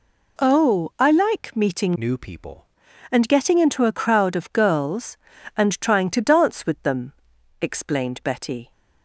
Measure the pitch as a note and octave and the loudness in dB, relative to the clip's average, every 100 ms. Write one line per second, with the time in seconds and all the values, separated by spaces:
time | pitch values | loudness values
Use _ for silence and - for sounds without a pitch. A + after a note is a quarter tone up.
0 | _ _ _ - C4 C#4+ D4+ F#3+ E3 - | _ _ _ -2 2 4 4 2 -2 0
1 | C4+ D#4 G#4 A4 - A3 G#3 - F3+ F3 | 4 4 2 -2 -6 -2 -2 0 -2 0
2 | A#2 B2+ - E2+ - C#2+ _ _ _ - | -2 -4 -8 -14 -16 -18 _ _ _ -20
3 | - B3+ A#3 C#4+ - F4 D#4+ - A#3 - | -2 0 4 2 2 2 2 2 -2 0
4 | - A3 F#3+ F3+ - - G#3 D#3 C#3+ G3+ | 0 2 2 -2 -4 0 2 2 -2 -6
5 | - - _ - - - G#3 - - G3+ | -10 -20 _ -20 -10 -2 -2 0 0 0
6 | F#3 A#3+ A3 D#4 E4 - - D3+ D3 C3 | 0 -2 2 2 2 -2 -6 -4 -4 -4
7 | B2 _ _ _ _ _ - - - C#3+ | -8 _ _ _ _ _ -8 -8 -6 -4
8 | B2+ B2 C#3+ B2+ - B2 A#2 _ _ _ | -4 -6 -6 -6 -8 -10 -12 _ _ _